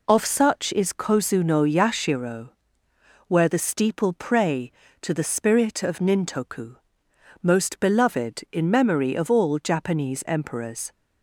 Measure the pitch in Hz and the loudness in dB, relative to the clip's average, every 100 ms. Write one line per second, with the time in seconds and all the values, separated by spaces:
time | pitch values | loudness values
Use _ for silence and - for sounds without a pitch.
0 | - 220 - - 285 - - - 190 - | 4 2 2 2 2 2 -4 -2 -2 -6
1 | - 214 190 190 165 151 147 156 220 - | 0 0 2 0 2 2 2 2 0 0
2 | - 135 120 117 117 _ _ _ _ _ | -4 -4 -6 -10 -14 _ _ _ _ _
3 | _ _ _ 175 170 170 - - 220 - | _ _ _ 2 4 0 -4 0 0 0
4 | 196 175 - 240 185 135 123 _ _ _ | -2 -2 0 2 2 -2 -6 _ _ _
5 | - 165 156 - 214 226 220 - 180 175 | -6 -4 -2 -2 2 2 2 -2 -6 -2
6 | 180 196 180 139 123 - 113 123 _ _ | 0 0 -2 -8 -10 -12 -14 -16 _ _
7 | _ _ - - 175 185 - - - 208 | _ _ -20 -4 2 2 0 -2 0 4
8 | 247 131 117 - - - 165 240 247 156 | 2 0 -6 -8 -8 -4 0 2 2 2
9 | 131 151 160 240 170 151 - 165 - 165 | 0 -2 0 2 2 -2 -2 -2 0 -2
10 | 135 131 - 160 139 120 117 113 - _ | -2 -6 -4 -4 -4 -8 -10 -10 -14 _
11 | _ _ | _ _